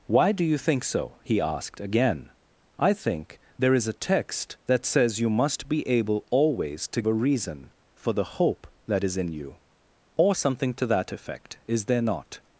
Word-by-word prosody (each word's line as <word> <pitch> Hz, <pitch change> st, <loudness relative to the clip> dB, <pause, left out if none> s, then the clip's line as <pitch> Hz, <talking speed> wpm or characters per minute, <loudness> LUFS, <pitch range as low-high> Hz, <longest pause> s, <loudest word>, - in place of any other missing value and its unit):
"Why 195 Hz, -, +5 dB
do 195 Hz, -5 st, 0 dB
you 155 Hz, -2 st, +2 dB
think 145 Hz, -3 st, 0 dB
so?" -, -, -2 dB
he -, -, +1 dB
asked -, -, -4 dB
again, 100 Hz, -, 0 dB, 0.5 s
"I -, -, +5 dB
think 75 Hz, -, -5 dB, 0.2 s
there 130 Hz, 0 st, +5 dB
is 120 Hz, -4 st, +1 dB
a 110 Hz, -, -1 dB
text -, -, -2 dB
that 125 Hz, -1 st, +2 dB
says 120 Hz, -7 st, +3 dB
you 115 Hz, -1 st, +2 dB
must 130 Hz, +6 st, +1 dB
be 155 Hz, 0 st, -1 dB
able 110 Hz, -4 st, +1 dB
always 125 Hz, -, +1 dB
to 120 Hz, -, -2 dB
a 110 Hz, -, +3 dB
reason 110 Hz, -, -1 dB, 0.2 s
for -, -, -2 dB
the -, -, 0 dB
hope -, -, -1 dB, 0.2 s
that 100 Hz, -2 st, +1 dB
is 95 Hz, -1 st, -1 dB
in 90 Hz, -3 st, -2 dB
you, 75 Hz, -3 st, -10 dB, 0.6 s
or 200 Hz, +1 st, +5 dB
something 130 Hz, -5 st, 0 dB
to 130 Hz, -, -2 dB
that 105 Hz, -5 st, +1 dB
effect, -, -, -10 dB
is 115 Hz, -2 st, -1 dB
there 125 Hz, -1 st, +2 dB
not?" 110 Hz, -6 st, -3 dB
115 Hz, 185 wpm, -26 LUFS, 100-130 Hz, 0.6 s, Why